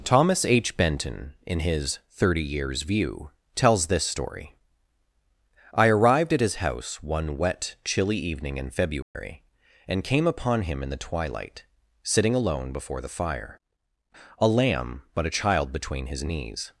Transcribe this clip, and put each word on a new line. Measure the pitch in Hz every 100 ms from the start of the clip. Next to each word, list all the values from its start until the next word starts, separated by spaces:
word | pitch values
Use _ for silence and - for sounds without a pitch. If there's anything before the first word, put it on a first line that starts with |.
Thomas | - 127 175 185
H. | - 120 -
Benton, | - 85 71 67 52 - -
in | - 85
his | 85 78 69 - _
"Thirty | - 98 82
Years' | 71 71 69 65
View," | 76 104 76 50 - _ _
tells | - 127 107 85
this | 87
story: | - - - 90 - _ _ _ _ _ _ _ _ _ _ _ -
"I | - 113
arrived | 107 120 135 165
at | 156
his | 110
house | - 82 62 - -
one | 73 78 78 69
wet, | 87 - - -
chilly | - - 98 107
evening | 85 73 71 67
in | 67
February, | - 90 73 - - 50 - _ _ _ _ -
and | 95
came | - 135 165
upon | - 123 117
him | 85 69
in | 67
the | 69
twilight, | - 82 78 55 50 - _ _ _ _
sitting | - - 107
alone | 127 107 71 65
before | 67 - 65
the | 64
fire, | - 85 67 52 - _ _ _ _ _ - - -
a | 113
lamb | 113 127 71 62 64 _
but | -
a | 80
child | - 104 90 67
between | 76 - 67 65
his | 69
knees. | 73 82 57 - - _